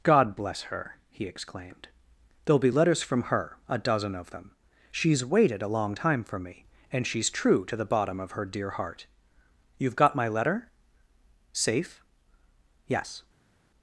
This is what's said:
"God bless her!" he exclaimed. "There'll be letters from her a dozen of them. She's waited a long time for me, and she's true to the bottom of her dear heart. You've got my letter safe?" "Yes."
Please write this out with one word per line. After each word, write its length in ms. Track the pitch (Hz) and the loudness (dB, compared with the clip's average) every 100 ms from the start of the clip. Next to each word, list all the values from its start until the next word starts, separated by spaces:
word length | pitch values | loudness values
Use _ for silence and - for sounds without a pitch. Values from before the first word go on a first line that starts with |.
"God 320 | - 147 113 | 6 6 6
bless 280 | 101 101 92 | -2 -6 -6
her!" 340 | - 90 92 - _ | -8 -10 -10 -16 _
he 160 | - | -10
exclaimed. 640 | 95 - - 98 90 - - _ _ _ _ _ | -10 -10 -14 -14 -16 -20 -20 _ _ _ _ _
"There'll 140 | - 143 | 2 4
be 120 | 131 | 4
letters 320 | 131 170 160 | 4 4 2
from 220 | - 127 | 0 -2
her 340 | 117 113 82 - - | 0 -2 -2 -14 -8
a 100 | 120 | -4
dozen 380 | 123 107 101 | 0 -2 -2
of 140 | 92 87 | -6 -10
them. 240 | 87 - _ _ _ _ | -16 -18 _ _ _ _
She's 340 | - 165 143 | 0 2 2
waited 360 | 123 196 196 101 | 2 4 4 2
a 60 | 104 | -2
long 280 | 110 104 | -2 -2
time 300 | 104 160 135 | -2 0 0
for 140 | 104 98 | -2 -8
me, 280 | 90 - - _ _ | -10 -14 -20 _ _
and 140 | 131 123 | -4 -2
she's 240 | 113 107 | -2 -4
true 360 | - 254 139 92 | 0 4 4 2
to 100 | 113 | -6
the 100 | 107 | 0
bottom 340 | 113 98 95 | 0 0 -4
of 120 | 95 | -8
her 140 | - 98 | -8 -6
dear 260 | 101 98 | -6 -6
heart. 360 | - 90 - - _ _ _ _ _ _ _ | -6 -8 -10 -20 _ _ _ _ _ _ _
You've 180 | 135 117 | -4 4
got 200 | 147 135 | 4 4
my 120 | 117 | 0
letter 420 | 110 131 208 - _ _ _ _ _ _ _ _ | 0 0 -2 -6 _ _ _ _ _ _ _ _
safe?" 520 | - - 117 180 - _ _ _ _ _ _ _ _ - | -2 0 0 -2 -14 _ _ _ _ _ _ _ _ -4
"Yes." 380 | 117 - - _ _ _ _ _ _ | -4 -4 -16 _ _ _ _ _ _